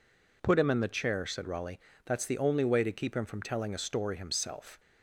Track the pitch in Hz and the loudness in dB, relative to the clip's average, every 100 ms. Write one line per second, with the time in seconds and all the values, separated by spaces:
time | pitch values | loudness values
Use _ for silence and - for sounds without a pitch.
0 | _ _ _ _ - 170 151 123 107 - | _ _ _ _ 4 6 6 4 2 0
1 | 123 101 87 - 92 87 87 92 - - | 0 0 -2 -6 -4 -4 -6 -10 -18 -20
2 | - 123 - 123 139 147 127 120 110 98 | -4 -4 -2 0 2 2 4 4 2 0
3 | 131 127 107 104 - 117 107 95 - 117 | -4 -2 -4 -6 -4 -4 -2 -4 -2 -2
4 | 104 92 87 - - 85 - - _ _ | -2 -4 -4 -4 -4 -8 -12 -20 _ _